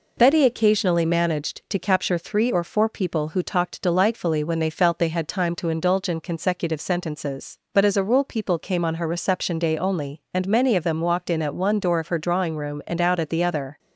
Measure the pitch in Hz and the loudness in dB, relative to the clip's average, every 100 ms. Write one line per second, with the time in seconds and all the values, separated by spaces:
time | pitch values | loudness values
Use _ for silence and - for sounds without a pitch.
0 | _ - 254 311 269 - 214 214 190 170 | _ 2 4 6 2 4 2 4 2 2
1 | 165 165 170 151 - - _ 190 - 190 | 2 2 2 -2 -4 -12 _ -6 0 0
2 | - 175 - 208 233 190 170 - 220 - | 0 -4 -2 0 2 0 -2 0 0 0
3 | 180 160 151 185 165 180 175 - 180 175 | -2 -2 -2 -4 -2 -2 -2 -2 0 2
4 | 208 233 170 156 151 165 160 - 175 170 | 2 0 -2 0 0 0 -2 2 0 2
5 | 165 165 156 - 175 170 165 160 180 190 | -2 -2 -4 -2 -2 -2 -2 0 0 0
6 | 185 165 - 165 - 180 165 156 - 175 | 0 -4 -4 -2 -2 -2 -2 -4 -2 -2
7 | 170 151 143 135 - - _ 202 202 196 | -2 -4 -6 -6 -12 -20 _ 2 2 0
8 | 190 254 269 226 - 170 - 180 170 165 | 2 0 0 -4 -2 -4 -2 -2 0 -2
9 | 165 175 - 180 - 165 165 160 190 180 | -4 -2 -2 -2 -2 0 0 0 0 -2
10 | 143 147 _ 185 180 220 262 190 165 160 | -4 -8 _ -4 0 2 4 2 0 0
11 | 170 175 - 165 151 165 190 214 185 170 | 0 0 0 -2 -2 -2 0 0 0 0
12 | 160 185 175 180 175 156 147 147 - 165 | 0 -2 0 0 0 -2 -4 -6 -6 0
13 | 175 175 160 165 175 160 135 139 _ | 0 0 -2 0 0 -2 -6 -12 _